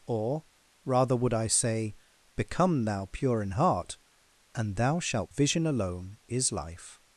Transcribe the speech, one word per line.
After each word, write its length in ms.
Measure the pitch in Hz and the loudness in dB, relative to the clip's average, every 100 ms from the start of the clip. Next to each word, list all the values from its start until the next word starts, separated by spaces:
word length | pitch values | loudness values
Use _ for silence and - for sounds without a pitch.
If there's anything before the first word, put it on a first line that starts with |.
Or, 400 | - 113 110 156 - _ _ _ | -2 -2 0 -4 -6 _ _ _
rather 300 | - 127 127 | 0 2 4
would 180 | 127 123 | 2 2
I 140 | 113 113 | 0 2
say, 480 | - 120 113 110 - _ _ _ | 2 2 0 -4 -8 _ _ _
become 500 | - 113 - 180 151 | -6 -4 2 4 4
thou 220 | 107 98 95 | 2 -2 -4
pure 300 | - 131 117 | -2 0 0
in 100 | 98 | -2
heart, 460 | 95 175 98 - - _ _ _ _ _ | 2 2 2 -4 -14 _ _ _ _ _
and 200 | - 107 | -6 -4
thou 240 | 95 123 165 | 0 0 0
shalt 340 | - 117 90 | -2 -4 -4
vision 380 | - 143 170 160 | 0 2 2 0
alone 520 | 131 95 90 92 104 - | 0 -2 -4 -10 -16 -6
is 240 | 120 123 | -2 -2
life. 480 | 101 82 85 - - _ | -2 -8 -12 -18 -20 _